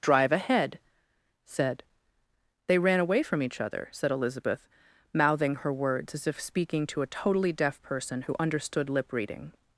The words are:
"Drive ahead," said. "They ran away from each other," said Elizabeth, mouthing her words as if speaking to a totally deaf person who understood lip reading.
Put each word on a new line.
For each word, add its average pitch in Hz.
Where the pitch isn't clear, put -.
"Drive 135
ahead," 190
said. -
"They 180
ran 185
away 185
from 160
each 127
other," -
said 143
Elizabeth, 127
mouthing 147
her 143
words 135
as 147
if 151
speaking 160
to -
a 135
totally 190
deaf 147
person 127
who -
understood 151
lip 139
reading. 120